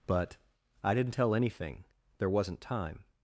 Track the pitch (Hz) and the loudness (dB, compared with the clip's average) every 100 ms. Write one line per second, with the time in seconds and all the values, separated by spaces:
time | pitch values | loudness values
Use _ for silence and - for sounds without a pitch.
0 | - 90 87 - _ _ _ _ 98 113 | 0 0 0 -8 _ _ _ _ 0 2
1 | 123 117 120 110 120 - 80 64 - _ | 0 2 2 4 2 -2 -10 -10 -18 _
2 | _ _ 95 101 95 87 - 120 82 80 | _ _ 2 2 0 -6 -6 -4 -4 -8
3 | - _ | -18 _